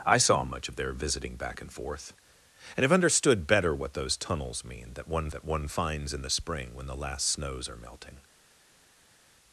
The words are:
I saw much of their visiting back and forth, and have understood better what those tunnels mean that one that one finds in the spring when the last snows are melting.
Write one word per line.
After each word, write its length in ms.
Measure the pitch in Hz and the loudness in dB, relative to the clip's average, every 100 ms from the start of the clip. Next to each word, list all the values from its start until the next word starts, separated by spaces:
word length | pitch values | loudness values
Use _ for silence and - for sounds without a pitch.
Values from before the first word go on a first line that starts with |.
I 120 | - 120 | 6 6
saw 260 | - 76 | 6 4
much 240 | 64 65 - | 2 -6 -8
of 100 | 67 | -4
their 160 | 67 | -4
visiting 420 | 64 73 67 62 | -2 -2 -2 -4
back 260 | 62 65 - | -8 -8 -8
and 100 | 65 | -12
forth, 440 | - 65 73 - - _ _ _ _ - | -10 -8 -8 -12 -20 _ _ _ _ -8
and 80 | - | 0
have 80 | 135 | 6
understood 540 | 185 170 - 156 110 | 6 8 6 6 4
better 300 | 78 104 87 | 6 4 4
what 180 | 69 69 | 0 -4
those 240 | 76 67 - | -4 -2 -4
tunnels 460 | - 80 64 60 | -2 -2 -2 -6
mean 300 | 58 58 60 | -10 -12 -12
that 140 | 69 80 | -12 -2
one 220 | 82 76 | -2 -2
that 140 | 71 | -6
one 220 | 80 78 73 | -2 -2 -2
finds 480 | - 82 76 73 | -2 -2 -2 -4
in 80 | 73 | -6
the 80 | 65 | -2
spring 440 | - - 80 62 | -4 -2 -6 -6
when 120 | 62 65 | -10 -10
the 100 | 64 | -6
last 300 | 71 65 - | -6 -2 -2
snows 420 | - 69 65 64 | -2 -4 -6 -10
are 80 | 57 | -12
melting. 440 | 58 60 - 65 _ _ _ _ _ _ _ _ _ _ _ _ _ | -16 -16 -18 -20 _ _ _ _ _ _ _ _ _ _ _ _ _